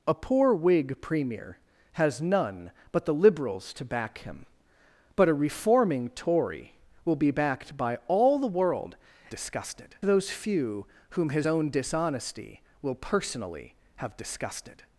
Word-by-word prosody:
A 160 Hz, -, +4 dB
poor 260 Hz, -2 st, +4 dB
Whig 160 Hz, -7 st, +3 dB
premier 135 Hz, -10 st, -4 dB, 0.3 s
has 155 Hz, -4 st, +1 dB
none 105 Hz, -, 0 dB, 0.2 s
but 170 Hz, -2 st, 0 dB
the 160 Hz, -, +1 dB
Liberals 150 Hz, -, +4 dB
to 140 Hz, -, -10 dB
back 120 Hz, -3 st, -5 dB
him; -, -, -15 dB, 0.7 s
but 190 Hz, -3 st, +7 dB
a -, -, +5 dB
reforming 150 Hz, -, +2 dB
Tory 165 Hz, +7 st, -2 dB, 0.3 s
will 165 Hz, -2 st, +2 dB
be 145 Hz, 0 st, +3 dB
backed 145 Hz, 0 st, -2 dB
by 120 Hz, -2 st, -2 dB
all 250 Hz, +11 st, +5 dB
the 270 Hz, -, 0 dB
world 185 Hz, -4 st, -1 dB, 0.3 s
disgusted -, -, -9 dB
those 195 Hz, -1 st, +3 dB
few 115 Hz, -, -3 dB, 0.2 s
whom 170 Hz, -4 st, -1 dB
his 155 Hz, +2 st, 0 dB
own 155 Hz, -1 st, +2 dB
dishonesty 140 Hz, -1 st, -3 dB, 0.2 s
will 135 Hz, -2 st, -3 dB
personally 130 Hz, -, -4 dB, 0.2 s
have -, -, -8 dB
disgusted. -, -, -9 dB
155 Hz, 135 wpm, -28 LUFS, 130-185 Hz, 0.7 s, but